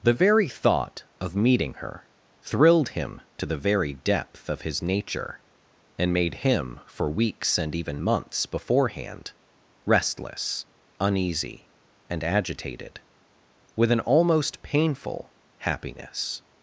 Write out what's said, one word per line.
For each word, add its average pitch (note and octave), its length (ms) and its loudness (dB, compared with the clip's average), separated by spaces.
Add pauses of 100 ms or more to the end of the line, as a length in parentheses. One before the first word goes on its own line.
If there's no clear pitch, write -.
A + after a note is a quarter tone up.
The A#2+ 100 6
very G3 340 4
thought D#2+ 560 0 (160)
of F2+ 160 -4
meeting G2+ 400 4
her - 340 -12 (320)
thrilled D#3 480 4
him A#1+ 320 -6 (160)
to - 80 -2
the D2+ 140 -2
very F2 340 2
depth - 560 -2
of D2 140 -4
his D#2 200 -4
nature, - 600 -4 (560)
and F2+ 160 2
made F2 220 2
him, D2 500 -2
for - 240 -2
weeks G#2 480 -2
and D#2 160 -2
even D#2 280 -4
months G2 460 -2
beforehand, A2 840 -2 (520)
restless, - 840 -2 (340)
uneasy, F#2 680 -2 (400)
and E2+ 140 -2
agitated, D#2 760 -4 (760)
with A2+ 160 2
an A#2 100 4
almost D#3+ 600 2
painful - 720 -2 (260)
happiness. - 840 -6 (200)